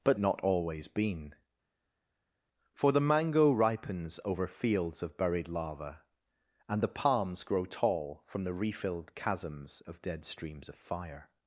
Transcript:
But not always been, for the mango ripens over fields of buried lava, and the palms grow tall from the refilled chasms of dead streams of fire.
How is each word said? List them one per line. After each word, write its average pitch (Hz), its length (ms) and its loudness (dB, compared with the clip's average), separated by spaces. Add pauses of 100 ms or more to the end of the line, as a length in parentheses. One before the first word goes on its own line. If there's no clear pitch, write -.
But 127 160 4
not 101 220 2
always 85 480 0
been, 85 460 -2 (1400)
for 139 180 4
the 139 80 6
mango 151 520 6
ripens 107 720 0
over 92 220 0
fields 92 560 0
of 82 140 -8
buried 87 320 0
lava, 76 540 -6 (680)
and 107 140 0
the 107 60 0
palms 104 540 0
grow 92 220 0
tall 82 600 -2
from 95 180 -6
the 90 80 -2
refilled 92 640 -4
chasms 80 720 -4
of 85 160 -14
dead 80 220 -6
streams 78 440 -6
of - 60 -14
fire. 85 560 -10 (160)